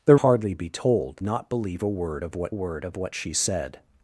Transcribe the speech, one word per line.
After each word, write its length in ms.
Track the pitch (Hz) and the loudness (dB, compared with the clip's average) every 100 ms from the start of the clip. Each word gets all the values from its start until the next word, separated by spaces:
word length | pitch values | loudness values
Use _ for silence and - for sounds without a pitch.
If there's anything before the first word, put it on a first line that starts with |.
The 100 | - | 8
hardly 400 | 143 135 123 107 | 8 8 4 0
be 140 | 87 85 | -4 -8
told 520 | - 127 113 67 71 | -2 2 2 0 -6
not 260 | 98 117 - | -4 -4 -4
believe 320 | 120 104 90 | -4 -4 -4
a 60 | 104 | -4
word 360 | 98 85 73 | -2 -4 -6
of 140 | 85 | -8
what 200 | 87 87 | -6 -6
word 340 | 104 92 78 | -6 -6 -6
of 140 | 85 90 | -8 -8
what 180 | 92 | -8
she 200 | - - | -6 -6
said. 460 | 76 - 92 67 - _ _ | -2 -2 -2 -4 -10 _ _